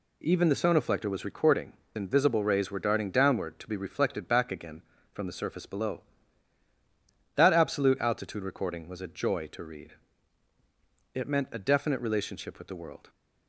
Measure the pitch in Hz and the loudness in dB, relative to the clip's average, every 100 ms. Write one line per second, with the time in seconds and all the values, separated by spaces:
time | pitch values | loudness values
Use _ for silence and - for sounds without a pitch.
0 | _ _ 156 175 170 139 175 165 - 98 | _ _ 0 4 4 4 4 2 2 0
1 | 104 95 101 - 156 113 71 - _ 110 | 0 -4 -6 2 4 4 0 -16 _ -8
2 | 95 135 135 113 104 101 98 98 104 107 | 0 2 4 2 2 2 0 -2 0 0
3 | 104 120 139 117 80 - - 101 95 - | 0 2 4 2 -4 -10 -8 -6 -6 -2
4 | 139 - 90 123 120 92 82 78 _ _ | -2 -2 0 0 0 -8 -8 -14 _ _
5 | _ - 95 - 101 90 - 101 107 85 | _ -8 -8 -4 -6 -8 -10 -6 -4 -6
6 | _ _ _ _ _ _ _ _ _ _ | _ _ _ _ _ _ _ _ _ _
7 | _ _ _ - 175 165 160 - 135 131 | _ _ _ 4 6 6 2 2 2 4
8 | 120 110 - 104 95 - 92 85 82 90 | 0 -2 -6 -6 -6 -4 -4 -4 -10 -10
9 | 90 - 117 92 78 - 80 78 71 - | -10 -4 -2 -2 -4 -10 -12 -12 -16 -20
10 | _ _ _ _ _ _ _ _ _ _ | _ _ _ _ _ _ _ _ _ _
11 | _ 131 127 143 135 107 95 143 - 139 | _ -8 -2 -2 -2 -6 2 2 2 -2
12 | 117 107 - 92 - - - 92 80 71 | 0 -2 -2 -10 -12 -12 -12 -10 -10 -12
13 | - _ _ _ | -20 _ _ _